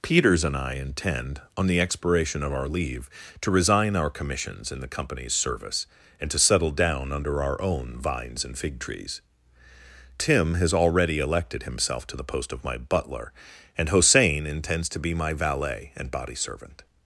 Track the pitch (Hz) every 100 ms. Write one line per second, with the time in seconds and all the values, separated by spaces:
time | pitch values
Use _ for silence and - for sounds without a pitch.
0 | - 165 123 82 78 67 65 67 67 67
1 | 95 65 65 71 - - 95 87 90 -
2 | 87 85 78 73 73 67 67 87 76 62
3 | - - - - - 95 90 104 107 95
4 | 76 - 71 67 - 50 55 65 64 -
5 | 67 64 62 - 65 57 52 - - _
6 | - _ 76 - - 98 80 71 85 69
7 | 67 71 71 71 69 - 95 78 62 60
8 | 73 62 60 57 62 64 82 65 - 50
9 | - - _ _ _ _ - - - -
10 | - - - 139 80 85 87 90 85 87
11 | 85 78 71 85 - - - 62 - 60
12 | - 64 65 65 - 65 67 60 60 90
13 | - 64 57 - - - - - 80 95
14 | - 135 104 73 76 76 76 82 82 80
15 | 82 82 78 76 76 69 71 53 - -
16 | 65 64 62 58 - 50 - - _ _